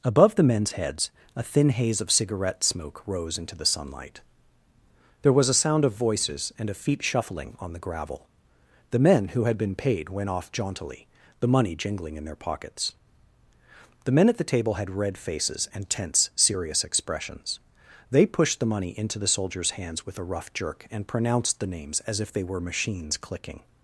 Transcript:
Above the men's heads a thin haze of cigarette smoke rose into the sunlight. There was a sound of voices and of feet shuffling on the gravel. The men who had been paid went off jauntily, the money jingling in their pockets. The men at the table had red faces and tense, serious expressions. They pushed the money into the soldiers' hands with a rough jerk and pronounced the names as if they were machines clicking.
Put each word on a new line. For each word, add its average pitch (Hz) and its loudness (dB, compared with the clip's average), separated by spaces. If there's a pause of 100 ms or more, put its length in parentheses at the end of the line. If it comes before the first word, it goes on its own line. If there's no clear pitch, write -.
Above 156 8
the 185 4
men's 110 4
heads 78 -4 (240)
a 117 -4
thin 147 4
haze 113 2
of 95 -6
cigarette 95 0
smoke - -4
rose 85 -4
into 85 -10
the 78 -4
sunlight. - -6 (1000)
There 139 6
was 131 6
a 127 4
sound 156 4
of 117 2
voices 104 -2
and 104 -6
of 95 -8
feet 143 -2
shuffling 95 -4
on 87 -10
the 85 -12
gravel. 80 -8 (640)
The 123 0
men 131 6
who 120 0
had 110 0
been 98 -2
paid 95 -2
went 98 -4
off 92 -4
jauntily, 92 -8 (320)
the 123 2
money 120 4
jingling 85 -6
in 76 -8
their 78 -10
pockets. - -6 (1120)
The 135 2
men 165 8
at 233 2
the 170 0
table 113 0
had 95 -4
red 98 -2
faces - -4
and 98 -8
tense, - 0
serious 85 2
expressions. - -6 (500)
They 143 8
pushed - 0
the 127 0
money 101 -2
into 107 -4
the 101 -2
soldiers' 92 -2
hands 85 -10
with - -10
a 95 -6
rough 87 -8
jerk - -6
and 104 -8
pronounced 120 0
the 104 -2
names 78 -6
as 107 -4
if 104 -6
they 98 -2
were 90 -4
machines 87 -4
clicking. - -10 (240)